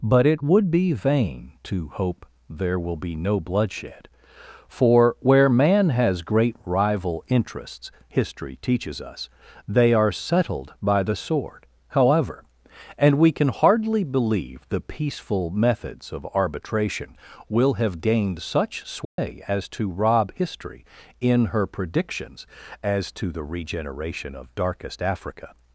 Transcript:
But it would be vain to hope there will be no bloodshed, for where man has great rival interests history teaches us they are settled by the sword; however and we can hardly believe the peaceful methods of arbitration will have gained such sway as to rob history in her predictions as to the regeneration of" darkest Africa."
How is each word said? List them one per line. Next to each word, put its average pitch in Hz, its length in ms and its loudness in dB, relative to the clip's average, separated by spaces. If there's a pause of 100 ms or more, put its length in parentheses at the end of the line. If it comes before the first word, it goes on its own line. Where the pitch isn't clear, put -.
But 123 220 6
it 151 180 2
would 175 300 4
be 180 220 2
vain 85 600 0 (100)
to 87 260 -4
hope 90 380 -4 (220)
there 90 300 -2
will 85 180 -4
be 82 200 -6
no 95 240 -2
bloodshed, - 680 -4 (600)
for 120 520 6
where 135 300 6
man 165 400 4
has 110 320 0
great 110 420 0
rival 92 640 -2
interests - 600 -2 (180)
history 71 540 -4
teaches 98 400 -4
us - 260 -14 (400)
they 117 260 4
are 107 180 4
settled 95 680 -2
by 101 220 2
the 98 120 -2
sword; - 500 -6 (240)
however 135 540 2 (520)
and 143 220 4
we 165 140 6
can 147 160 0
hardly 214 560 2
believe 110 560 -2 (100)
the 95 100 -2
peaceful 98 680 -4
methods 107 600 -2
of 76 220 -8
arbitration 98 840 -2 (340)
will 120 240 2
have 95 260 -2
gained 101 420 0
such - 440 -4
sway - 640 -10
as 101 200 -4
to 104 220 -4
rob 107 440 0
history - 500 -8 (360)
in 123 260 2
her 98 200 0
predictions - 800 -6 (380)
as 101 280 -2
to 92 200 -6
the 78 120 -6
regeneration 78 920 -8
of" 65 200 -16
darkest - 460 -4
Africa." - 540 -6 (180)